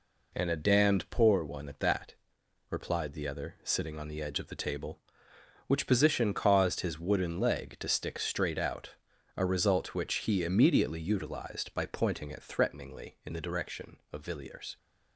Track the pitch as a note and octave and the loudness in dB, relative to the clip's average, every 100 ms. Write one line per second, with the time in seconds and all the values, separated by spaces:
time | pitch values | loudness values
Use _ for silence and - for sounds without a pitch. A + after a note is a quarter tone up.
0 | _ _ _ - F2 E2 F#2+ G2+ G#2 G2 | _ _ _ -4 -2 0 4 4 6 2
1 | - - A2+ G2 D#2 D2 C#2+ C#2+ F2+ - | 0 4 6 4 0 -6 -8 -2 0 0
2 | - _ _ _ _ _ _ E2 - E2+ | -4 _ _ _ _ _ _ -6 -2 -2
3 | D#2 D2+ C#2+ C#2+ D2 - - - D#2 D#2 | -2 -4 -6 -4 -8 -10 -4 -4 -4 -6
4 | D2+ D2+ D2+ D2 D#2+ - D#2 C#2+ D2+ - | -6 -6 -4 -6 -8 -6 -4 -4 -6 -10
5 | _ _ _ - - _ _ C3+ - B2 | _ _ _ -20 -20 _ _ -2 4 4
6 | D3+ - G#2+ G2 G#2+ G2 F#2 - F2 D#2 | 4 4 0 2 6 6 6 2 -4 -2
7 | F2 G2+ F2 E2+ A#2+ E2 D2+ - - - | 0 2 2 0 0 0 -6 -8 -4 -2
8 | E2 - - - F2+ D#2+ D#2+ - - - | -4 -6 -6 0 0 0 -2 -4 -12 -20
9 | _ _ _ - F#2 F#2 G2+ F#2 - - | _ _ _ -2 0 4 4 2 0 -4
10 | - - - G2 E2+ F#2+ D3+ C#3 C2+ E2 | -2 -2 0 0 2 6 6 6 2 -2
11 | E2 G#2 D2+ C2+ C2 - - - E2 - | 0 0 -2 -8 -8 -10 -6 -4 -6 0
12 | A2 F2 D2 C#2 - - A#2+ D2 C#2 B1+ | 0 0 -6 -10 -8 0 0 -2 -12 -10
13 | - _ - E2 E2 F2 - - - - | -12 _ -8 -6 -4 -4 -6 -10 -12 -16
14 | _ D#2 D2 D#2 C#2 - - - _ _ | _ -10 -8 -8 -8 -12 -14 -16 _ _
15 | _ | _